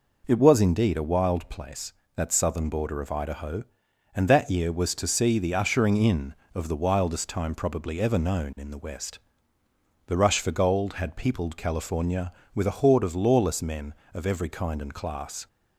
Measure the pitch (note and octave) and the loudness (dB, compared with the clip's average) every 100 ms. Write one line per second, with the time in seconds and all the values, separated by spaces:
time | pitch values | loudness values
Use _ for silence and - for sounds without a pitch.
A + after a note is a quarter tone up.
0 | _ _ - A#2 C#3+ C3+ G2 E2+ A#2 D#2 | _ _ 0 6 8 8 6 4 2 0
1 | D#2 F2+ F#2 F2 - - C#2+ D#2 - _ | 0 0 2 0 -4 -14 -14 -12 -14 _
2 | _ - E2 - E2+ D#2+ D#2 D#2 D2+ D2 | _ -8 -2 0 0 0 -2 -2 -4 -6
3 | D2 D2 D2+ D#2 D2+ F2+ - _ _ _ | -6 -6 -6 -8 -6 -8 -10 _ _ _
4 | _ - F#2 C#3 - F2+ E2+ E2 F2+ - | _ -2 4 4 4 0 0 0 -2 -2
5 | F2 - A#2+ A2+ F2 F2+ G#2 C3 G#2+ G#2 | -4 0 2 2 0 0 0 2 4 4
6 | A2+ E2 C#2 - _ - D#2+ D2+ F2 G2 | 4 2 -2 -14 _ -8 -4 0 2 2
7 | F2+ E2 - - E2 D#2+ E2 D#2+ D2 E2 | 0 -2 -6 -4 -4 -4 -4 -4 -6 -2
8 | A2+ A2 E2 F#2+ C#2+ C2+ C#2+ C#2+ D#2 C#2 | 0 2 2 0 -4 -8 -12 -10 -12 -10
9 | - - _ _ _ _ _ _ _ _ | -12 -14 _ _ _ _ _ _ _ _
10 | - F2 G2+ - - E2 F#2 G2 G2+ - | -4 2 4 2 -2 0 2 2 -2 -6
11 | F2+ - C3 A#2+ E2+ - F2 D#2+ - E2+ | -8 -4 -4 -2 -6 -6 -4 -4 -4 -2
12 | F2 F#2 F2+ - _ - G2 - C#3 C3 | -2 -2 -6 -12 _ -2 -2 4 6 6
13 | F#2+ F2 G#2+ B2+ F#2 - D#2+ D#2 D2 - | 2 0 4 4 4 -2 -6 -6 -8 -14
14 | _ F2+ F2 F2 E2 - E2+ D#2 C#2+ - | _ -6 -4 -2 -6 -4 -4 -4 -8 -8
15 | E2 C#2+ C#2+ - - _ _ | -8 -8 -10 -12 -16 _ _